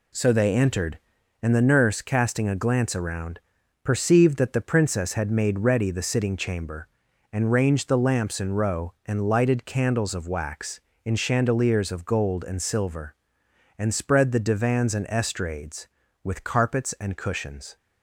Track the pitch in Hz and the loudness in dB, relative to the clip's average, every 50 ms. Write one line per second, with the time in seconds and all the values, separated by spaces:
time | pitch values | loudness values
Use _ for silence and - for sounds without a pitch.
0 | _ _ _ - - 127 117 113 107 104 95 117 135 131 - 104 85 80 80 - | _ _ _ 0 2 2 4 4 4 4 4 4 2 2 2 0 -2 -4 -6 -10
1 | _ _ _ _ _ _ _ _ - 113 117 117 120 127 143 143 127 110 101 - | _ _ _ _ _ _ _ _ 0 2 4 4 6 6 6 6 4 4 2 -2
2 | - - 139 127 120 113 - - 107 104 98 92 104 117 123 127 117 - - 95 | -6 -2 0 0 0 0 -2 -2 -2 -2 -2 -2 0 0 0 0 0 -2 -2 -4
3 | 87 85 82 82 82 85 82 - _ _ _ _ _ _ _ _ _ - 127 - | -4 -4 -6 -6 -8 -8 -10 -14 _ _ _ _ _ _ _ _ _ -2 -2 0
4 | - - 175 175 170 165 143 131 131 - - 117 - - - 165 156 143 - 107 | 2 4 6 8 8 6 4 2 -2 0 0 -4 -2 2 2 2 2 2 0 -4
5 | 90 - - 113 104 101 110 110 107 104 98 98 104 120 127 120 107 95 87 92 | -4 -4 -2 -4 -2 0 0 2 2 0 0 0 0 2 2 2 0 0 -2 -4
6 | 92 - - 120 104 98 95 90 - - 90 85 82 76 78 78 80 _ _ _ | -6 -2 -2 -2 -2 -2 -4 -4 -4 -6 -6 -6 -6 -8 -10 -12 -14 _ _ _
7 | _ _ _ _ _ _ - 107 113 110 120 123 131 139 143 131 - - 139 123 | _ _ _ _ _ _ -4 -2 0 2 2 4 4 4 2 2 2 0 0 2
8 | 123 131 131 123 110 104 - - 101 95 98 104 107 101 90 82 85 85 _ _ | 2 2 2 0 -2 -2 -4 -4 -4 -2 0 0 0 0 0 -2 -4 -8 _ _
9 | _ - 104 104 101 101 110 117 127 127 131 120 _ - - 135 131 127 123 117 | _ -6 -4 -2 0 2 2 2 2 2 0 -2 _ -6 -4 -2 0 0 0 0
10 | 107 92 98 90 80 85 90 87 78 73 76 _ - - - - _ _ _ _ | -2 -2 -4 -6 -6 -4 -4 -4 -4 -6 -10 _ -12 -14 -14 -14 _ _ _ _
11 | _ 113 113 110 - - 127 127 127 123 117 117 120 120 113 107 98 87 92 87 | _ -2 -2 -2 0 0 0 2 2 2 2 2 2 4 2 2 0 -2 -6 -8
12 | 85 - 113 110 107 98 92 90 - - 95 90 - - - 110 98 92 82 80 | -4 -2 0 0 2 0 -2 -4 -6 -6 -6 -6 -4 -4 -2 -2 -2 -4 -6 -10
13 | 76 73 _ _ _ _ _ _ _ _ _ _ _ _ _ - 104 110 104 - | -12 -14 _ _ _ _ _ _ _ _ _ _ _ _ _ -4 -2 -2 -2 -4
14 | - - 143 139 135 127 123 117 104 113 110 101 120 120 123 123 120 117 101 107 | 0 2 4 4 4 4 2 0 2 0 0 2 0 0 2 2 0 0 0 -2
15 | 98 - 107 113 113 - - - 92 82 78 73 73 78 - - - _ _ _ | -4 -2 -2 -2 -2 -2 -4 -4 -6 -6 -6 -8 -10 -12 -14 -16 -18 _ _ _
16 | _ _ _ _ _ 95 92 - - - - 123 117 117 - 135 123 - - _ | _ _ _ _ _ -6 -6 -6 -6 0 2 2 2 2 0 -4 -4 -6 -10 _
17 | 101 101 90 - - 101 90 - - 71 71 71 - - - _ _ _ _ _ | -6 -6 -6 -4 -6 -6 -6 -6 -8 -10 -12 -14 -16 -18 -20 _ _ _ _ _